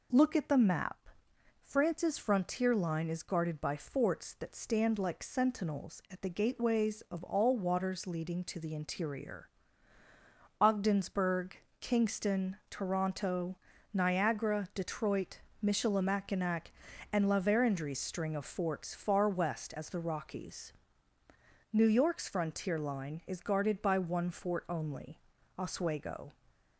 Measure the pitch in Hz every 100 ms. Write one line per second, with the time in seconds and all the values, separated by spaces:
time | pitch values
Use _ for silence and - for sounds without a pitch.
0 | _ 247 302 302 - 277 208 156 - -
1 | - - _ _ _ _ - 277 311 330
2 | 330 - - 196 180 - 247 226 170 156
3 | 160 165 - 180 170 156 151 147 - 269
4 | 220 160 - - - - - 220 226 214
5 | 190 - - - 254 - 165 147 180 -
6 | _ 180 185 175 220 247 233 226 214 214
7 | - 175 - 196 233 247 180 180 185 185
8 | 185 165 165 175 180 165 156 156 151 -
9 | 156 139 - 87 - _ _ _ _ -
10 | - - - _ - _ 214 214 202 202
11 | 185 - 185 185 180 - _ _ - 240
12 | 226 - 208 190 185 190 _ - 185 190
13 | 190 - 185 180 180 190 - - _ 190
14 | 180 185 208 214 220 208 190 - 180 -
15 | 214 196 185 - - - 202 208 226 196
16 | 185 196 - 190 180 170 - - - -
17 | - 208 202 202 185 220 247 180 151 135
18 | - - 160 156 - - 165 147 - -
19 | - 196 208 180 160 117 - - 156 175
20 | 165 156 - - - - - - _ _
21 | _ _ - _ - - _ 214 220 220
22 | 311 339 - 190 160 - - 160 147 135
23 | 135 160 - 180 - 196 202 196 202 190
24 | 175 175 175 - 180 175 - 170 156 139
25 | - 160 _ _ _ - 180 - 175 151
26 | 85 - 147 - _ _ _